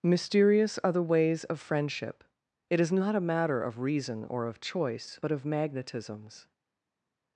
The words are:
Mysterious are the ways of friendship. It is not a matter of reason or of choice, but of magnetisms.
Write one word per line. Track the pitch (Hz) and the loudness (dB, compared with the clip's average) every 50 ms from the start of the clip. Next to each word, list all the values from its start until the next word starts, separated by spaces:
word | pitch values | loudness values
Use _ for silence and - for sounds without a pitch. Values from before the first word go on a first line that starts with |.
| - | 4
Mysterious | 175 180 175 - - - 202 202 208 208 214 220 208 - - | 4 4 2 2 2 4 6 6 8 6 4 4 2 -2 -2
are | - 190 | -2 0
the | 170 180 175 | 2 0 2
ways | 165 165 160 160 160 165 160 - | 4 4 4 4 4 2 -2 -4
of | - 170 143 | -8 -8 -8
friendship. | - - 160 147 147 143 - - 117 110 - _ - _ _ _ _ _ _ _ _ _ | -4 -2 0 0 0 -2 -4 -6 -8 -8 -10 _ -20 _ _ _ _ _ _ _ _ _
It | 175 170 | 2 2
is | 170 156 | 2 2
not | 190 190 190 208 214 | 2 2 2 2 0
a | 202 | 0
matter | 175 170 165 165 165 156 139 120 | 0 0 0 0 2 0 0 0
of | - 120 110 117 | -2 -4 -4 -4
reason | 127 139 151 147 127 131 117 110 110 | -2 -2 -2 -2 -2 -4 -8 -8 -8
or | - 123 123 117 | -6 -4 -4 -4
of | 117 113 - | -4 -6 -8
choice, | - - - 185 160 123 117 113 - - - - | -12 -6 -4 -2 -2 -2 -4 -6 -10 -14 -10 -8
but | - 147 | -4 -4
of | 156 139 | -4 -2
magnetisms. | 127 147 151 151 156 151 139 131 127 - - 120 104 - 107 107 107 110 - - - _ _ _ _ _ _ _ _ _ _ _ _ _ _ _ _ _ _ | -2 -2 -2 -2 -2 -2 -4 -8 -8 -6 -10 -10 -8 -8 -12 -12 -14 -18 -20 -20 -20 _ _ _ _ _ _ _ _ _ _ _ _ _ _ _ _ _ _